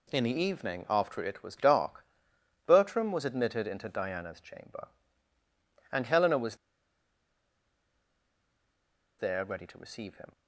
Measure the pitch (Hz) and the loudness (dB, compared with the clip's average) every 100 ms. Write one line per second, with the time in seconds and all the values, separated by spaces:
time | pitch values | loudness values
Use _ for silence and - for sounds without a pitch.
0 | _ 143 117 139 190 190 104 90 92 104 | _ 0 0 0 -2 -2 -6 -6 0 0
1 | 98 - 92 - 95 - 139 135 76 - | 0 -4 -6 -8 -14 2 6 6 2 -8
2 | _ _ _ _ _ _ - 180 196 233 | _ _ _ _ _ _ 6 6 8 -2
3 | 220 180 131 127 117 117 101 98 110 101 | -2 -2 -2 0 0 0 -4 -6 -6 -6
4 | 95 90 85 80 - - - - - _ | -4 -6 -8 -14 -16 -18 -14 -14 -14 _
5 | _ _ _ _ _ _ _ _ _ 135 | _ _ _ _ _ _ _ _ _ -6
6 | 120 165 175 143 113 - _ _ _ _ | 2 4 4 2 0 -8 _ _ _ _
7 | _ _ _ _ _ _ _ _ _ _ | _ _ _ _ _ _ _ _ _ _
8 | _ _ _ _ _ _ _ _ _ _ | _ _ _ _ _ _ _ _ _ _
9 | _ _ 104 92 98 92 87 - - - | _ _ -4 -2 -4 -8 -10 -18 -16 -12
10 | 101 - - _ | -12 -14 -20 _